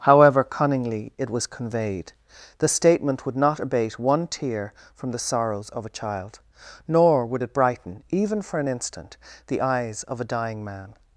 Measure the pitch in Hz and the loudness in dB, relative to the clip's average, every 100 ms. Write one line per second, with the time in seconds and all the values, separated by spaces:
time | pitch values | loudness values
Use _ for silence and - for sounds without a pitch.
0 | - 143 147 135 127 - 147 135 120 110 | 8 10 10 8 0 0 0 0 -2 -6
1 | 110 - 123 117 - - 120 113 110 95 | -8 -6 -4 -4 -6 -8 -6 -4 -4 -4
2 | - _ _ - - _ 156 - 170 170 | -10 _ _ -20 -20 _ -2 4 4 4
3 | 143 131 139 127 143 151 135 131 110 - | 0 -2 -4 2 2 0 -2 -2 -2 -2
4 | 123 147 170 - 139 110 101 _ - _ | 0 0 -2 -6 -6 -6 -8 _ -20 _
5 | 131 117 - 123 113 104 107 - 110 - | -8 -6 -4 -2 -2 -4 -8 -12 -12 -10
6 | 110 98 98 - _ _ - - - 165 | -8 -6 -8 -18 _ _ -20 -18 0 4
7 | 170 143 117 127 120 139 127 120 90 95 | 6 4 0 -4 -2 2 2 0 -12 -16
8 | _ 180 208 214 190 165 139 123 - - | _ -2 0 -2 -4 -4 -2 -4 -8 -12
9 | - - - - - 135 131 127 117 104 | -18 -20 -20 -20 -6 -2 0 -2 -4 -10
10 | - 120 117 120 113 107 104 98 98 110 | -10 -8 -4 -4 -4 -6 -10 -12 -16 -20
11 | _ | _